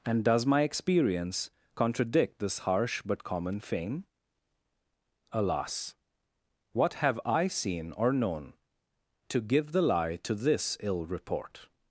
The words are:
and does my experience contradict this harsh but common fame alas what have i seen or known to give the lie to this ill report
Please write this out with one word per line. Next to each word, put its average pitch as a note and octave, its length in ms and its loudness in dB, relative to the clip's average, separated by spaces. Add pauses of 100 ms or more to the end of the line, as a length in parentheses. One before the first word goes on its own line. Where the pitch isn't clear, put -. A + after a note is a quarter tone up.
and A2+ 180 2
does A#2 220 6
my C#3 180 4
experience G#2+ 880 0 (240)
contradict A#2 640 0
this G2+ 200 -4
harsh G2 440 0
but G2+ 200 -4
common F2+ 360 -4
fame G#2 460 -6 (1300)
alas F2+ 640 -2 (800)
what C#3+ 220 2
have C3 280 0
i D#3+ 260 2
seen E2 440 -4
or A#2+ 200 2
known E2+ 400 -2 (760)
to B2+ 140 0
give D3 320 0
the F#3 80 2
lie E2+ 420 2
to A#2+ 100 -2
this A#2+ 480 0
ill F#2 240 -2
report - 600 -6 (240)